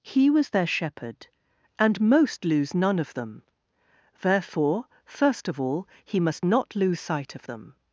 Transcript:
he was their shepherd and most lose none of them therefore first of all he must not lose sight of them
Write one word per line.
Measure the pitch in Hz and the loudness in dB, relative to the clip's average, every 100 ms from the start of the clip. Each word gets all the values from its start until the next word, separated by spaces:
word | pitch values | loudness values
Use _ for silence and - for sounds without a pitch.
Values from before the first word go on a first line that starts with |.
he | - 262 277 | 0 4 4
was | 302 285 | 4 2
their | 202 170 | 0 0
shepherd | - 156 - 117 - - _ _ _ _ - | -2 -6 -8 -14 -14 -20 _ _ _ _ 0
and | 214 185 | 0 2
most | 220 294 294 - | 4 4 4 0
lose | 175 151 143 | 0 0 0
none | 180 190 185 | 0 0 0
of | 147 | -4
them | - 113 107 _ _ _ _ _ _ _ _ | -8 -10 -14 _ _ _ _ _ _ _ _
therefore | 185 190 - 160 147 196 - _ | 0 0 -2 -2 0 0 -6 _
first | _ - 285 240 - | _ 0 0 0 -6
of | 139 | -4
all | 131 151 196 - | -4 -4 -8 -20
he | _ 196 | _ 0
must | 170 151 | 0 0
not | 175 233 - | 0 0 0
lose | 208 190 175 | -2 -2 -2
sight | - 151 135 | -4 -6 -6
of | - - | -14 -14
them | 113 127 _ _ | -14 -14 _ _